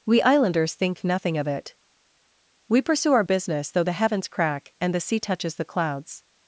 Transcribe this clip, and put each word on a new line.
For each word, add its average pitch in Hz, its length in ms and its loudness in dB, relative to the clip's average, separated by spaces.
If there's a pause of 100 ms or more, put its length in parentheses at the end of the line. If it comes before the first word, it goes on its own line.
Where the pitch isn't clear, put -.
We 226 160 4
islanders 180 520 2
think 185 300 -4
nothing 175 340 -2
of 151 100 -2
it. - 280 -6 (920)
We 247 140 4
pursue 302 320 0
our 226 100 4
business 170 500 -2
though 175 140 2
the 175 80 0
heavens 196 360 -2
crack 156 520 -4
and 180 140 0
the 175 60 0
sea 220 180 -2
touches 180 380 -4
the 160 80 -6
clouds." 151 580 -6 (240)